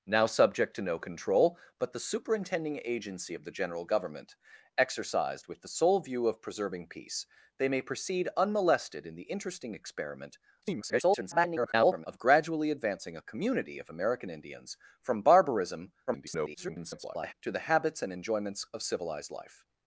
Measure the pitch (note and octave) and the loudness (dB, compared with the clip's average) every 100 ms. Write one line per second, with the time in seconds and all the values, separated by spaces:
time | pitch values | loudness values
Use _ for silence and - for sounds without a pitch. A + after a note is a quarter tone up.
0 | - G#2+ A2 - A2 G#2+ G#2+ - F#2+ E2 | 2 4 4 6 4 6 0 0 -4 -4
1 | - E2+ - G2 E3 F3+ - _ B2 - | -4 -8 2 6 6 2 -20 _ -6 -6
2 | - A3 - A3 F3+ F3 D#3 D3 - A#2+ | -4 -6 -2 -2 0 -4 -2 -6 -4 -4
3 | G#2 F#2 - E2 D#2 E2 F#2 E2+ F2 G#2+ | -4 -8 -8 -8 -8 -4 -4 -4 0 0
4 | F2+ D2 - - - - _ - C3 - | 0 -10 -14 -20 -20 -20 _ 2 2 0
5 | G2+ G2 C#2+ C#2 - E2+ - - E3+ G3 | -2 0 0 -4 -10 -14 -10 2 4 4
6 | C3 B2 A#2 G#2+ - F#2+ G2+ F2 E2+ - | 0 0 0 0 -8 -4 -4 -4 -10 -14
7 | - - - _ _ _ C3+ C3+ - B2+ | -8 -10 -10 _ _ _ 0 0 -4 -8
8 | - F#3 E3+ - G3+ G#3 F3+ C3+ - D2+ | -4 -2 -2 0 2 4 4 4 2 -10
9 | E2+ E2 - G2+ F#2 - A#2+ F2+ - - | -12 -14 -8 -6 -6 -8 -10 -10 -10 -8
10 | D2 C#2 C#2+ - _ _ - F3+ - E3 | -8 -8 -14 -18 _ _ -6 -6 -2 2
11 | F3 G3+ F#3+ D3+ F3 D#3+ - A2+ D3+ F3 | 2 2 0 0 0 0 0 4 4 4
12 | - - A#2+ D3+ D#3 D#3+ D3+ C#3+ G#2+ F#2 | -8 -2 6 6 6 -2 -2 0 -2 -2
13 | F#2+ E2 - A2 G#3+ G#3+ D2+ C#2 C2 D#2+ | -6 -12 -10 -4 -2 -2 -4 -10 -12 -2
14 | G2+ B2 F#2+ D#2 D2 B1+ B1+ - - _ | 0 0 -6 -12 -12 -16 -16 -18 -20 _
15 | - A2+ G#2 F3+ D#3 A2 F2 E2 E2 _ | -2 4 8 8 8 2 0 -4 -10 _
16 | - A#2+ - E2 D2+ - F3+ F2 E2 - | -6 -4 -4 -2 -2 -4 -8 -8 -10 -10
17 | - E2+ - - A#2+ F#2+ - D#3+ D#3+ - | -10 -8 -8 -8 -6 -4 2 2 2 -2
18 | G2 F2+ F#2 G#2+ G#2 G2 - A2 - F#2+ | -6 -6 -2 -2 -2 -8 -10 -8 -4 -4
19 | E2+ D2+ - A1+ - - _ _ | -4 -6 -8 -12 -14 -20 _ _